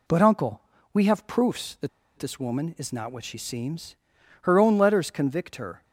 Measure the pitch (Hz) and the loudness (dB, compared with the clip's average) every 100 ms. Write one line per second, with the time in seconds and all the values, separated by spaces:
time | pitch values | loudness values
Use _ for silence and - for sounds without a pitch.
0 | _ 165 214 214 123 104 _ _ _ 208 | _ 6 6 6 -2 -6 _ _ _ 0
1 | 202 208 - - 247 - - - 143 _ | 2 0 -2 0 0 -2 -12 -10 -12 _
2 | _ _ 139 - 127 123 160 - 139 123 | _ _ -12 -8 -4 -4 -6 -8 -10 -8
3 | 110 123 - 113 - 120 123 165 - _ | -10 -12 -14 -12 -10 -8 -6 -8 -12 _
4 | _ _ _ _ - 180 220 208 202 208 | _ _ _ _ 2 4 6 6 4 2
5 | 151 - 139 156 - - 101 85 _ | -2 -2 -2 -2 -8 -12 -12 -12 _